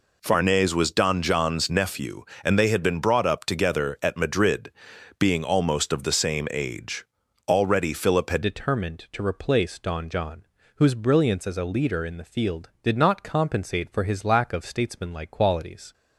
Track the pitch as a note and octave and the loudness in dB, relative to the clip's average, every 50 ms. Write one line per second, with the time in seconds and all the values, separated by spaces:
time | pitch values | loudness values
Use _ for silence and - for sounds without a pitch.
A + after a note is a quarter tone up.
0 | _ _ _ _ - - G#2+ E2+ F2 F#2+ F#2+ F#2+ F#2+ F2+ E2 E2+ E2 D2+ - - | _ _ _ _ 0 2 2 4 6 4 4 4 4 2 2 0 0 2 2 2
1 | G2+ F#2+ F#2+ F2+ E2 E2+ F#2 E2+ E2 D#2+ E2 E2 - - E2+ F#2+ G2 F#2 - - | 2 2 2 0 0 2 2 2 2 0 0 -2 -2 0 0 0 0 -2 -6 -8
2 | C#2 A1+ G1+ G1+ - - - - - - G2 G2+ A2 G#2+ A2+ G2+ E2 F#2 F2 E2 | -10 -10 -10 -14 -18 -20 -20 -6 0 2 4 4 4 4 2 2 0 0 -2 0
3 | D#2+ A2 A#2+ B2 G#2+ F2 D#2 - - - F#2 E2 G2 F2 D#2+ D2+ C#2+ C#2+ C#2+ _ | 0 2 2 2 2 2 0 0 -2 -6 -2 0 0 0 2 0 -2 -2 -4 _
4 | - F2 - E2 E2+ D2+ D#2 F2+ G#2+ G2 C#2 - - - _ - - - - - | -2 -2 0 0 -4 -2 2 2 2 2 2 0 -6 -16 _ -20 -20 -20 -20 -20
5 | - - _ _ G2+ G2 F2+ E2 D#2+ C#2 F#2 F#2+ F2 E2 D2+ D2 - - D#2 C#2 | -20 -20 _ _ 2 2 2 0 0 0 0 0 2 2 0 0 0 -2 -4 -4
6 | C#2 D2+ D2 - - E2 D#2 D2+ D2 - - D2 C#2+ B1+ A#1 - - - - - | -2 -4 -2 -2 -2 -2 -2 -2 -4 -4 -4 -4 -6 -6 -8 -12 -12 -12 -12 -12
7 | - _ _ _ _ _ _ _ _ - - G2 G2+ F#2+ G2+ G2 F2 D#2+ D2 - | -12 _ _ _ _ _ _ _ _ 0 2 2 2 2 2 0 0 -2 -4 0
8 | - G2+ F2+ F2+ E2+ - F#2 D#2+ F2 G2+ - - - - C#3 A#2 F2+ E2+ D#2+ - | 0 2 2 2 2 0 -2 -2 -2 -4 -6 -4 -4 -4 -2 -2 -4 -6 -8 -12
9 | - _ - - G2+ G2 F#2 _ - - C#3 A#2+ F2+ - - - - F#2+ E2+ E2 | -18 _ -10 -6 -4 -4 -4 _ -2 0 2 2 2 0 -6 -8 -6 -4 -4 -4
10 | E2 E2 - F2+ E2 D#2 D#2+ E2 _ _ _ _ _ _ _ _ D3+ C#3+ B2 A2+ | -6 -4 -4 -6 -6 -6 -10 -16 _ _ _ _ _ _ _ _ 2 2 2 0
11 | G#2+ B2 C#3 D#3+ D#3 B2 G2 F2+ - G2 F2 F#2 F2 F2+ F#2+ A#2+ D3+ C3+ F#2+ E2 | 0 2 4 4 4 2 0 0 -4 -6 -4 -4 -4 -2 -2 -2 -2 0 -2 -4
12 | E2 E2 E2+ E2+ F2 _ _ B2 A#2 G2+ E2+ E2 E2+ _ _ _ _ A2+ A2+ A#2 | -4 -6 -8 -12 -14 _ _ -2 -2 -2 -2 -6 -12 _ _ _ _ 0 2 4
13 | D3 F3+ G3 - - - - D#3 D#3+ D3+ - G#2 F#2 - - F2 E2+ - _ G#2+ | 4 2 2 0 -6 -4 -2 0 0 0 -2 -4 -4 -2 -4 -4 -4 -2 _ -2
14 | G2 G2+ G#2 F#2 G2+ G#2 A2 A#2+ A#2+ - - F2 - - - - A#2+ - - _ | -2 -2 -2 -2 0 2 2 2 2 0 -6 -8 -8 -6 -4 -4 -4 -4 -4 _
15 | F#2+ F2 E2+ D#2+ D#2 - - - A2 G2 F2+ E2 D#2+ F2+ - - - - _ _ | -10 -8 -8 -10 -12 -12 0 2 2 4 4 0 -4 -10 -16 -18 -20 -20 _ _
16 | _ _ _ | _ _ _